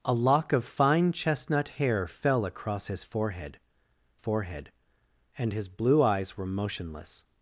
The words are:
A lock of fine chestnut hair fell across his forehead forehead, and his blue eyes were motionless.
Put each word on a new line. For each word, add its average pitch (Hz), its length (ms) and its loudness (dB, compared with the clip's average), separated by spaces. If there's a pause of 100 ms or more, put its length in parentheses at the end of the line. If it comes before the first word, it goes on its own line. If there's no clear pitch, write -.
A 127 100 2
lock 131 380 2
of 123 140 2
fine 160 460 4
chestnut 151 580 -2
hair 113 380 0
fell 131 360 0
across 101 440 -6
his 95 160 -6
forehead 90 560 -6 (560)
forehead, 87 560 -4 (640)
and 113 160 -2
his 104 160 -4
blue 123 320 4
eyes 101 380 0
were 95 80 -6
motionless. 95 760 -6 (180)